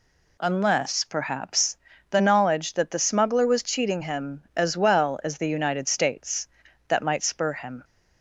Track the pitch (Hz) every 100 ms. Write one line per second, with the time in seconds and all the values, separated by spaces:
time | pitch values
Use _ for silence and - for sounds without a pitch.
0 | _ _ _ _ 175 185 208 156 - -
1 | - 156 143 135 - - - - _ -
2 | _ 196 196 202 196 156 160 - 165 170
3 | - 208 220 240 247 240 - - 226 180
4 | 156 143 139 139 _ - 170 175 208 180
5 | 147 139 156 147 156 156 147 139 135 -
6 | 151 - - - - _ _ _ _ 151
7 | 151 151 - - 156 147 127 127 - _
8 | _ _